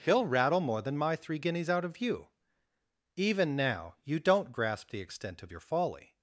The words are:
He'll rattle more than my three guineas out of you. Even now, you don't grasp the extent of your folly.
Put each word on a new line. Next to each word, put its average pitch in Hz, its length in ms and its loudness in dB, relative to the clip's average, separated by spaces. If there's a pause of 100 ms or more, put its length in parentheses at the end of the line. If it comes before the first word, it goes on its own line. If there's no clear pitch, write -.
He'll 226 220 4
rattle 139 360 4
more 113 200 0
than 139 160 -4
my 156 180 0
three 156 220 -6
guineas 170 320 -2
out 175 160 0
of 170 160 -10
you. 214 280 -4 (840)
Even 190 400 2
now, 110 480 -2
you 151 160 -4
don't 190 320 4
grasp 110 380 -2
the 107 100 -6
extent 92 440 -10
of 87 100 -16
your 85 80 -12
folly. 151 640 -4